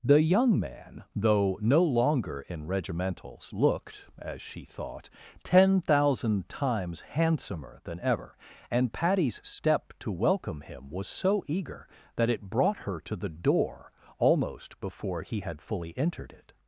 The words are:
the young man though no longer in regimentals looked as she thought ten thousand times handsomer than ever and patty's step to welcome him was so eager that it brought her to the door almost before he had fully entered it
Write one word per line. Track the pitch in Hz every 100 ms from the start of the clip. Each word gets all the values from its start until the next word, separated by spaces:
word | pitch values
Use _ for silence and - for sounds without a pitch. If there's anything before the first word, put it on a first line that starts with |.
the | 120 147
young | 160 190 262 147
man | 73 60 - - -
though | - 110 107 98 92
no | 107 147
longer | 175 120 127 151 90 69 -
in | 82
regimentals | 78 95 87 85 92 - 69 62 -
looked | 101 135 85 - - - -
as | 80 69
she | - -
thought | - - 67 64 - - - -
ten | - 180 190 190
thousand | - 143 147 127 117 101 -
times | - 135 113 90 85
handsomer | - 147 165 160 - 85 60 -
than | - 85
ever | 127 120 120 _ - - -
and | 120 123
patty's | - 170 196 143 -
step | - - 151 151 _ -
to | -
welcome | 87 120 180 - 78
him | - 67 67
was | 87 98
so | - 185 208 -
eager | 180 170 - - - -
that | - 117
it | 113 95
brought | 113 165 107 -
her | 85
to | - 98
the | 95
door | 80 131 170 110 - - _ - -
almost | 120 165 95 62 - -
before | 98 - 95 87
he | - 110
had | 90 80
fully | - 98 85 -
entered | 165 - -
it | - - _